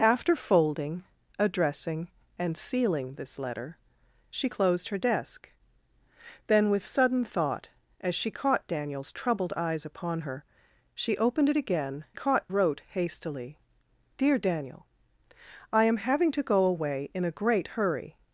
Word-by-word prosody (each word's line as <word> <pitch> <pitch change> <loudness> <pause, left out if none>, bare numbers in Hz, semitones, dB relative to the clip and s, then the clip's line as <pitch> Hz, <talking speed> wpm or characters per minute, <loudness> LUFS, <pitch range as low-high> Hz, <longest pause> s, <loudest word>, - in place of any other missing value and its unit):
After 240 +10 +5
folding, 160 - +2 0.3
addressing, 170 -4 0 0.3
and 170 -2 -2
sealing 160 - -1
this 135 -1 -8
letter, 130 +3 -6 0.5
she 260 - -1
closed 180 -6 +1
her 200 - -3
desk; 245 - -2 1.0
then 210 -1 +6
with 200 -2 +1
sudden 255 -2 +3
thought, - - -2 0.3
as 180 -3 -1
she 225 - 0
caught 275 +4 +1
Daniel's 145 -4 -4
troubled 215 -8 -1
eyes 160 -2 -1
upon 165 +2 -5
her, 135 -1 -8 0.5
she 225 - 0
opened 250 +6 +3
it 300 - +3
again 155 - -2
caught 275 -1 +1
wrote 185 -7 +2
hastily: 155 -7 -5 0.6
DEAR 275 0 +5
DANIEL: 165 - -3 0.9
I 220 0 +7
am 225 +1 +4
having 280 - +3
to 285 - 0
go 200 -6 +4
away 150 -6 -1
in 180 -1 -1
a 170 - 0
great 205 +1 +1
hurry. 180 -6 -2
180 Hz, 135 wpm, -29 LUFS, 155-225 Hz, 1.0 s, I